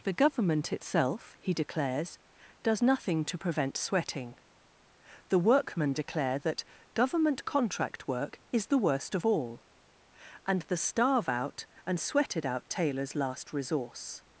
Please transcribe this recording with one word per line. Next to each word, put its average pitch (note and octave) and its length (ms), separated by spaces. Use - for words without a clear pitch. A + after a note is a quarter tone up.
The F#3+ 100
Government F3+ 600
itself, - 640
he F#3 140
declares, C#3+ 640
does A3 180
nothing A#3 440
to - 120
prevent D#3+ 400
sweating; C3 600
the F#3+ 80
workmen F3 560
declare C#3+ 460
that - 240
"Government D4 500
contract - 640
work B2+ 320
is A#3 160
the C#4 120
worst D3+ 340
of F3+ 120
all, C3 380
and F#3+ 160
the F3 140
starve A#3+ 520
out B2 380
and F3+ 140
sweated - 460
out B2+ 220
tailor's C#3 460
last C3+ 400
resource C3+ 720